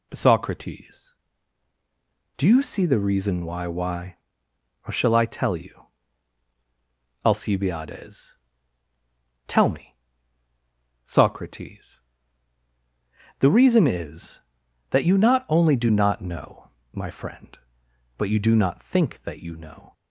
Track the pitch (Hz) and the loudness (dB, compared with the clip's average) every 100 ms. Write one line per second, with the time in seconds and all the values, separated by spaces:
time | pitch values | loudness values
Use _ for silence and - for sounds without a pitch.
0 | _ - 131 113 - 87 - - - - | _ 0 2 2 0 -8 -8 -12 -18 -20
1 | - _ _ _ _ _ _ _ _ _ | -20 _ _ _ _ _ _ _ _ _
2 | _ _ _ - 151 247 269 - 175 117 | _ _ _ -2 4 4 2 -2 0 2
3 | 101 98 98 90 85 87 87 85 90 87 | 2 0 0 -2 -4 -6 -6 -4 -4 -4
4 | 90 - _ _ _ _ _ _ - - | -10 -16 _ _ _ _ _ _ -10 -2
5 | 120 113 117 - 120 85 78 - _ _ | 0 2 0 -2 -4 -4 -8 -20 _ _
6 | _ _ _ _ _ _ _ _ _ _ | _ _ _ _ _ _ _ _ _ _
7 | _ _ 113 104 - 98 95 85 78 - | _ _ 0 0 -2 -2 -2 -4 -10 -12
8 | - 107 - _ _ _ _ _ _ _ | -16 -20 -20 _ _ _ _ _ _ _
9 | _ _ _ _ - - 170 80 - _ | _ _ _ _ -4 0 0 -2 -14 _
10 | _ _ _ _ _ _ _ _ _ _ | _ _ _ _ _ _ _ _ _ _
11 | - - 110 - 85 - 87 101 - - | -2 2 2 2 -14 -12 -16 -16 -20 -20
12 | _ _ _ _ _ _ _ _ _ _ | _ _ _ _ _ _ _ _ _ _
13 | _ _ - _ 139 208 262 233 151 90 | _ _ -20 _ 4 6 6 6 4 0
14 | 76 80 - - _ _ _ _ _ 139 | -6 -12 -16 -18 _ _ _ _ _ 0
15 | 160 196 214 254 - 160 165 131 117 104 | 2 2 2 2 0 2 2 2 2 2
16 | 101 101 90 82 - - - _ _ 98 | 2 0 -6 -8 -12 -20 -20 _ _ -10
17 | 95 - - - - - _ _ _ _ | -10 -10 -12 -12 -20 -20 _ _ _ _
18 | _ - 101 107 107 113 95 - - 185 | _ -6 -2 0 2 2 2 -2 -4 0
19 | 165 - - 80 87 80 82 - - _ | 0 -4 -12 -10 -12 -12 -14 -18 -20 _
20 | _ | _